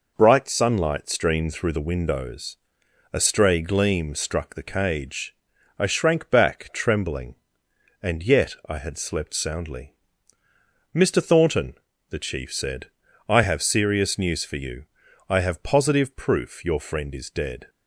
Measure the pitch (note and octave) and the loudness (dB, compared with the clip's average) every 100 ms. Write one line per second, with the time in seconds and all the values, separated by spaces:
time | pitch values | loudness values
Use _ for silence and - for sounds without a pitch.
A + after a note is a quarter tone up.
0 | _ - A2 C3+ - - A#2+ A2 D#2+ C#2+ | _ 6 8 8 2 0 2 2 0 -2
1 | - - E2+ D#2+ D#2+ - F2+ D#2 D2+ F2+ | -6 -2 0 0 -2 -2 -2 -2 -2 -2
2 | D#2+ C#2 B1+ G#1+ - - _ _ _ _ | -2 -2 -6 -12 -14 -18 _ _ _ _
3 | _ E2 - - G2 F2 E2 G2 G2+ F#2 | _ -2 0 4 4 4 2 2 2 0
4 | D#2 D2 - D#2+ - - - F#2+ G2 D#2 | -2 -6 -4 -4 -4 -14 -8 -4 -2 -2
5 | C2+ - - _ _ _ _ - G2+ - | -6 -10 -12 _ _ _ _ -4 -2 0
6 | D#3+ E3 - B2 F#2 - - - - G#2+ | 0 0 2 4 4 0 -14 -4 0 2
7 | F2 C2+ A#1+ - _ _ _ _ _ _ | 0 -4 -8 -16 _ _ _ _ _ _
8 | F#2+ E2 F#2+ C3 D#2+ - - D2+ D#2+ C#2+ | -6 -4 2 4 4 -6 -8 -8 -6 -10
9 | - E2 D#2 - - D#2+ D#2+ B1+ C#2+ _ | -6 -6 -6 -6 -6 -6 -8 -10 -14 _
10 | _ _ _ _ _ _ _ _ _ D#3 | _ _ _ _ _ _ _ _ _ 2
11 | F3+ F#3 - E3 D#3+ G2 C2+ - _ _ | 4 2 4 6 6 2 -4 -12 _ _
12 | _ D#2 - C2+ B1+ - C#2 C2 - _ | _ -10 -8 -8 -8 -8 -6 -8 -12 _
13 | _ _ - A2 F#2+ D#2 - G#2+ G#2 G2+ | _ _ 2 2 2 -2 0 0 2 2
14 | G2 - F2+ D#2 - C#2+ C2+ B1 D2 _ | 0 0 -2 -2 -6 -8 -8 -12 -16 _
15 | _ _ _ F#2+ F2+ E2+ - C#3+ C#3 C#3+ | _ _ _ 0 0 -4 0 2 2 0
16 | C3+ - - F2 A#1 - E2+ D2+ - D#2 | -2 -4 -2 0 -2 -8 -4 -4 -2 -6
17 | C#2+ C2+ B1 - C#2 B1 - _ | -6 -10 -8 -6 -6 -8 -16 _